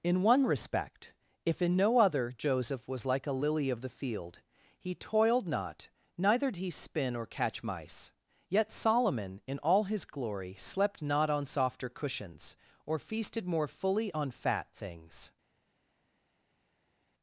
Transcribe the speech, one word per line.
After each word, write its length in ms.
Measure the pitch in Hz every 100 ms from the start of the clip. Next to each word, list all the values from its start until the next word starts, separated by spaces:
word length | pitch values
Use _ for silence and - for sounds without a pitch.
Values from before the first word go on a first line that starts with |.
In 200 | 175 180
one 220 | 196 262
respect, 680 | 254 147 - 104 71 _ - _ _ _
if 160 | - 156
in 140 | 175
no 240 | 180 202 247
other, 320 | 196 139 123
Joseph 560 | 127 147 131 117 131 -
was 180 | 127
like 220 | 131 131 147
a 40 |
lily 380 | 135 147 156 135
of 120 | 117
the 140 | 123
field. 440 | - 131 104 87 - _ _ _ _
He 180 | 180
toiled 520 | 180 - 214 220 247 185
not 420 | 120 87 - - _ _ -
neither 340 | 196 233 277 175
he 140 | 185
spin 460 | - - 160 131 120
or 100 | 113
catch 380 | - 120 -
mice. 480 | 110 90 78 - - _ _ _ _
Yet 220 | 190 214
Solomon 680 | - 226 233 233 123 95 95 -
in 100 | 139
all 240 | 151 196
his 220 | 196 214 -
glory 480 | 143 117 101 92
slept 480 | 95 - 190 202 -
not 280 | 147 147 151
on 140 | 147
softer 460 | 143 143 127 - 123
cushions, 680 | - 139 - 95 76 - - _ _ -
or 140 | 156
feasted 460 | - 220 214 226 180
more 220 | 165 151
fully 440 | - 190 202 226
on 180 | 156 139
fat 440 | - 139 104 -
things. 580 | - 98 85 80 - - _ _ _ _ _ _ _ _ _ _ _ _ _ _ _ _ _ _ _